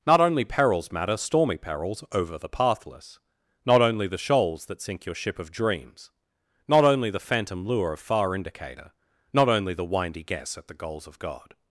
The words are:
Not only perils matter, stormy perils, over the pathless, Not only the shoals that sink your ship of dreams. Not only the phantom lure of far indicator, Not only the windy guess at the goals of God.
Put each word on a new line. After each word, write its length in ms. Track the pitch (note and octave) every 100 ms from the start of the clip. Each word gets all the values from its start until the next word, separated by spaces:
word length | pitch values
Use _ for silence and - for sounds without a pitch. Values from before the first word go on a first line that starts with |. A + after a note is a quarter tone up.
Not 160 | - E3
only 240 | E3+ D#3
perils 460 | A2+ - C3+ F2+ -
matter, 240 | E2 F#2
stormy 420 | G#2+ - D#3 D3+ D#2+
perils, 460 | - D2+ F2+ G#2+ -
over 260 | G2+ E2+ D#2+
the 120 | -
pathless, 680 | - B2+ G#2+ - - - - _ _ _ _
Not 200 | B2+ B2
only 240 | A#2+ A2 G2
the 100 | F2+
shoals 480 | - C#3 F2+ D#2+
that 160 | - F#2+
sink 240 | - F#2
your 80 | -
ship 240 | E2 - -
of 140 | E2
dreams. 580 | E2 A2 F2 - - - _ _ _ _ _ -
Not 160 | D3+
only 280 | D3 C3+ A2+
the 80 | F#2+
phantom 440 | - A#2+ G#2 F#2
lure 300 | G2 A#2+ F2
of 60 | D2+
far 340 | - A2 F#2+
indicator, 600 | F#2+ E2 - C#2+ C2 - _ _ _ _
Not 160 | C#3 C3
only 280 | A2 F#2+
the 100 | F2
windy 380 | F2 F#2 F2 D#2+
guess 340 | D#2 E2 C#2 -
at 100 | -
the 120 | D2+
goals 260 | D#2+ D#2
of 140 | D#2 D2+
God. 340 | F2 C2 - - _